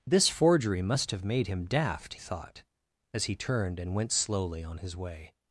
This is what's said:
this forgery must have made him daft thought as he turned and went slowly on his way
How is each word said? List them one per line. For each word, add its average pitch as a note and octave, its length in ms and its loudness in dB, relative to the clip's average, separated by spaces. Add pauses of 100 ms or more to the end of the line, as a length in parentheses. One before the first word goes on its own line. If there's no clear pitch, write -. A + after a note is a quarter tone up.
this F#3 200 6
forgery B2 540 4
must A#2 300 0
have G2 120 -4
made A2+ 240 0
him F#2 180 -4
daft B2+ 500 -2
thought - 480 -10 (500)
as A2+ 120 -2
he G2+ 100 -2
turned F#2+ 440 -2
and F2+ 160 -4
went A2 160 0
slowly F2+ 520 0
on D#2+ 160 -8
his F2+ 180 -8
way E2+ 360 -10 (180)